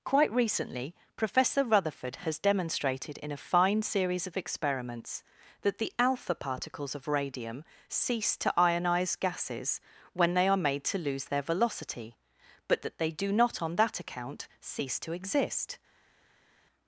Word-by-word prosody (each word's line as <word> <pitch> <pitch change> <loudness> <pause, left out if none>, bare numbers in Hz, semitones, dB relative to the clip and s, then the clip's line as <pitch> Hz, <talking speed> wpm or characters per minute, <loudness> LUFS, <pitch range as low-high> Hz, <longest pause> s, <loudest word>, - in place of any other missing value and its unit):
Quite 285 +3 +4
recently, 180 - 0 0.2
Professor 260 +5 +3
Rutherford 160 - +1
has 160 -2 -3
demonstrated 160 -8 0
in 150 0 -7
a 145 - -8
fine 190 +4 +4
series 180 -3 0
of 185 - -9
experiments 135 -10 -3 0.4
that 200 -1 +1
the 225 - -2
alpha 250 -7 +3
particles 140 0 -5
of 145 - -10
radium 135 -3 -2 0.2
cease 230 -3 +1
to - - +1
ionize 175 +1 +3
gases 185 -2 -1 0.3
when 175 -2 +4
they 180 +1 +4
are 195 0 +5
made 140 -5 0
to - - +1
lose 140 -6 -3
their 140 0 -1
velocity, 165 - -2 0.5
but - - +3
that - - -7
they 160 -1 0
do 195 +5 -2
not 235 +1 +3
on 165 +1 -2
that 220 +2 +3
account 125 -1 -8
cease 130 - -3
to 165 - -5
exist. 195 +11 -1
175 Hz, 145 wpm, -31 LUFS, 140-200 Hz, 0.5 s, are